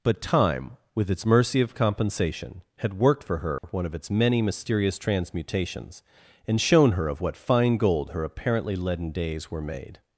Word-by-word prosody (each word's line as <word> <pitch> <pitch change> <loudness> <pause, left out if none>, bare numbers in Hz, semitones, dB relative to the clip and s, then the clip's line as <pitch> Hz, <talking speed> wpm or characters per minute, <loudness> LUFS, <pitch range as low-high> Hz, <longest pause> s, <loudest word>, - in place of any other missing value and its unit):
But - - +1
time, 65 -1 +1 0.2
with 105 -3 -1
its 95 +4 -3
mercy 120 +3 +5
of 125 0 -2
compensation, 100 -5 -2
had 105 -5 -4
worked 140 +6 +4
for 85 -9 -4
her 80 0 -5
one 90 -2 -3
of 85 - -7
its 80 -4 -9
many 120 +3 +3
mysterious 100 -1 -1
transmutations, 90 -2 -4 0.4
and 110 0 +1
shown 145 0 +7
her 80 -4 -2
of 70 - -5
what - - -3
fine 120 -2 +3
gold 85 -9 +1
her 80 - -4
apparently 105 +4 -2
leaden 90 -2 -4
days 80 -1 -6
were 80 - -6
made. 75 +1 -10
95 Hz, 175 wpm, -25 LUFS, 85-115 Hz, 0.4 s, shown